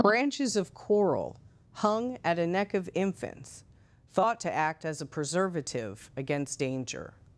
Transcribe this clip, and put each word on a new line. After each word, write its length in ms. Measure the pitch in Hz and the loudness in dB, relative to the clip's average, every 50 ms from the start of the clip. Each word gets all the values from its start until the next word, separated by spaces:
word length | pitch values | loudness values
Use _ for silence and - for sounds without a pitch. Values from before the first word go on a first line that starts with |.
Branches 540 | 233 202 214 240 277 285 - - 277 233 196 | 6 6 6 6 4 0 0 0 -2 0 2
of 180 | 208 185 - - | 0 0 -2 -8
coral, 640 | - - - 208 208 202 180 135 104 76 - - - - - - - - - - | -16 0 2 4 4 4 4 2 2 0 -4 -8 -14 -20 -20 -20 -20 -20 -18 -6
hung 440 | - - 208 214 220 240 254 254 - | 0 2 2 2 2 -2 -4 -6 -2
at 160 | - 165 170 170 | 0 0 2 2
a 80 | 170 | 2
neck 260 | 170 180 190 202 196 | 2 2 0 0 0
of 160 | - 196 180 - - | -2 -4 -4 -2 -2
infants, 720 | 170 190 196 180 - - - - - - - - - - - - - - _ - - _ | 0 0 0 -2 -4 -8 -10 -8 -12 -16 -18 -18 -20 -20 -20 -20 -20 -20 _ -20 -20 _
thought 320 | _ - 196 185 226 233 226 | _ 2 4 4 4 2 0
to 120 | - 170 | -4 -2
act 320 | - 147 156 156 160 - - | 0 0 0 0 -2 -4 -6
as 160 | 160 151 - | -6 -4 -4
a 60 | 156 | -8
preservative 1040 | 151 - 160 147 135 156 180 190 190 175 160 135 - - 127 113 101 101 - - - - | -6 -4 -4 -4 0 2 0 0 2 0 -4 -4 -2 -4 -4 -4 -4 -8 -12 -16 -10 -8
against 460 | 139 139 135 147 143 143 131 - - | -8 -2 -2 0 0 0 -4 -2 -2
danger. 560 | 143 131 131 131 127 - - - - - - - - - - | -2 -2 0 -4 -4 -6 -8 -10 -10 -12 -16 -20 -20 -20 -20